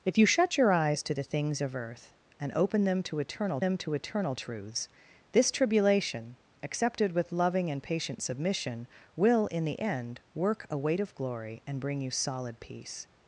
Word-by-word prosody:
If 185 - -1
you 220 - +10
shut 350 - +5
your 250 -7 +7
eyes 150 -4 +3
to 150 - -2
the 140 -1 -3
things 150 0 -2
of 135 -2 -3
earth 120 -1 -9 0.3
and 140 -2 -5
open 200 +4 +3
them 185 0 +1
to 155 -3 -4
eternal 190 +7 -3
them 185 0 +1
to 155 -3 -4
eternal 190 0 -2
truths 115 -2 -6 0.4
this 245 +3 +6
tribulation, 200 - +2 0.3
accepted 215 +5 0
with 175 0 -1
loving 180 0 +1
and 140 -2 -4
patient 165 +2 -4
submission, 130 -5 -3 0.3
will, 215 +4 +5
in 165 -1 -3
the 150 - -3
end, 125 - -4 0.2
work 205 +7 -1
a 150 - -3
weight 155 +5 0
of 205 -1 -4
glory 115 -4 -7
and 140 -1 -6
bring 140 +1 -4
you 130 -1 -5
solid 125 -1 -3
peace. - - -11
155 Hz, 185 wpm, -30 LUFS, 130-200 Hz, 0.4 s, you